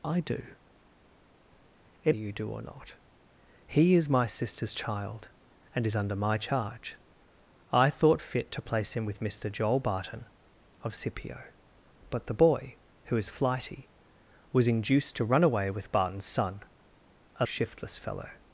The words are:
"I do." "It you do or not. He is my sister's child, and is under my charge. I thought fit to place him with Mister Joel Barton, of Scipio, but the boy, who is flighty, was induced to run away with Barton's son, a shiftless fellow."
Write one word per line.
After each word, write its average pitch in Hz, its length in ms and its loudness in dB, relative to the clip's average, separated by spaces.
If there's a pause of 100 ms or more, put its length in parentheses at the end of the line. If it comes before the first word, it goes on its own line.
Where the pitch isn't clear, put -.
"I 160 160 0
do." - 360 -4 (1500)
"It 156 120 4
you 107 180 -6
do 107 160 -6
or 110 120 -8
not. - 340 -16 (720)
He 170 260 4
is 165 160 4
my 127 160 4
sister's - 480 -2
child, 104 560 -6 (460)
and 120 100 0
is 104 100 2
under 101 200 0
my 104 220 0
charge. 113 600 -4 (760)
I 127 180 6
thought 156 320 4
fit - 320 -6
to - 80 -6
place 110 320 -2
him 113 120 -2
with 104 180 -6
Mister 107 280 -4
Joel 113 300 0
Barton, 113 460 -4 (560)
of 110 120 -6
Scipio, - 500 -6 (680)
but - 180 -4
the - 60 -4
boy, 135 440 4 (280)
who 123 100 0
is 110 140 0
flighty, 127 600 -4 (640)
was 123 160 4
induced 120 480 2
to 120 80 0
run 131 200 4
away 104 260 2
with 98 220 -6
Barton's 95 340 0
son, 101 360 -2 (760)
a 123 100 0
shiftless - 540 -4
fellow." - 320 -10 (240)